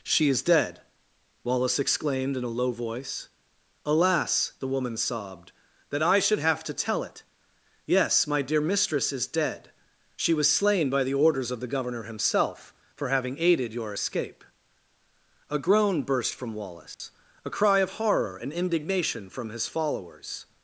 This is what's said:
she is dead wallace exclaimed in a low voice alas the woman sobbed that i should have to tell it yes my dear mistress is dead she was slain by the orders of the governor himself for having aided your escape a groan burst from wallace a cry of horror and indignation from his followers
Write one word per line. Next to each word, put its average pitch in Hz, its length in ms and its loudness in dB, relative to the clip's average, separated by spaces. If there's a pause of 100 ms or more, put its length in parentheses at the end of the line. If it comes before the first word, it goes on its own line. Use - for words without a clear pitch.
she - 260 2
is 135 120 2
dead 127 400 4 (600)
wallace 127 340 2
exclaimed 135 580 0
in 123 80 -2
a 117 120 -4
low 123 160 2
voice 117 560 -6 (580)
alas 160 720 2
the 135 100 -4
woman 127 300 -2
sobbed 95 540 -6 (400)
that 147 100 -2
i 175 160 4
should 208 220 2
have 156 240 0
to - 100 -6
tell 185 300 -2
it - 180 -10 (640)
yes 156 400 2
my 147 160 0
dear 151 200 0
mistress 156 520 0
is 127 140 -4
dead - 440 -4 (440)
she 165 180 0
was 151 160 2
slain 202 400 2
by 135 140 2
the 131 100 0
orders 135 380 4
of 123 80 -4
the 120 120 -6
governor 123 320 -4
himself 113 720 -2 (220)
for 135 140 -4
having 127 280 0
aided 147 380 2
your 110 180 -4
escape - 540 -6 (1040)
a 147 80 -2
groan 190 460 2
burst 127 300 0
from 113 200 -8
wallace 90 580 -10 (320)
a 127 60 -6
cry 196 300 4
of 190 120 0
horror 131 460 0
and 131 160 -6
indignation 165 720 -2
from 113 220 -6
his 110 180 -6
followers 110 760 -4 (180)